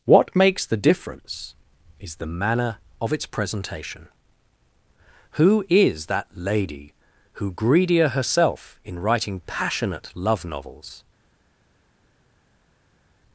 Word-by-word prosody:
What -, -, +7 dB
makes 190 Hz, 0 st, +5 dB
the 110 Hz, -2 st, -2 dB
difference -, -, -1 dB, 0.5 s
is 85 Hz, -6 st, -11 dB
the 80 Hz, -, -9 dB
manner 110 Hz, +7 st, -1 dB, 0.2 s
of 115 Hz, +7 st, -1 dB
its -, -, -4 dB
presentation. 100 Hz, -1 st, -6 dB, 1.2 s
Who 195 Hz, +6 st, +4 dB
is 170 Hz, -, +4 dB
that -, -, -3 dB
lady 90 Hz, -7 st, -4 dB, 0.4 s
who 100 Hz, -, -5 dB
greedier 165 Hz, -, +4 dB
herself 140 Hz, +6 st, 0 dB
in 90 Hz, -, -10 dB
writing 105 Hz, -2 st, -1 dB
passionate -, -, -3 dB
love 95 Hz, -1 st, -1 dB
novels? 75 Hz, -5 st, -12 dB
110 Hz, 100 wpm, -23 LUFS, -, 1.2 s, What